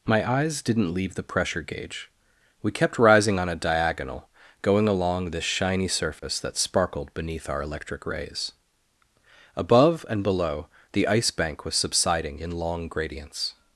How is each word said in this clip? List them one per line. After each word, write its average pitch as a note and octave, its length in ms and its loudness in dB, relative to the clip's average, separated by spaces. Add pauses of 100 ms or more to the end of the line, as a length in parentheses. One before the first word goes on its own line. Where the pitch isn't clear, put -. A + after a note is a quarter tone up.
My A2 240 2
eyes C#3+ 340 0
didn't G#2+ 300 2
leave F#2 220 -2
the F#2 80 -6
pressure - 380 -2
gauge. - 480 -10 (540)
We G#2+ 80 0
kept - 280 0
rising G#2+ 400 8
on F2+ 100 -2
a E2+ 60 -2
diagonal, D#2+ 760 -2 (320)
going G2+ 260 4
along F2+ 420 0
this D#2+ 140 -4
shiny F#2+ 440 0
surface - 520 -4
that - 180 -6
sparkled - 560 -2
beneath E2 360 -8
our C#2+ 120 -4
electric D2+ 440 -8
rays. - 480 -8 (1040)
Above C3 540 4
and G#2 140 -2
below, F2 440 0 (260)
the G2 140 2
Ice A#2 240 2
Bank D#2 340 -4
was D#2+ 100 -6
subsiding D#2+ 640 0
in E2 120 -6
long E2+ 360 -4
gradients. D2+ 680 -6 (200)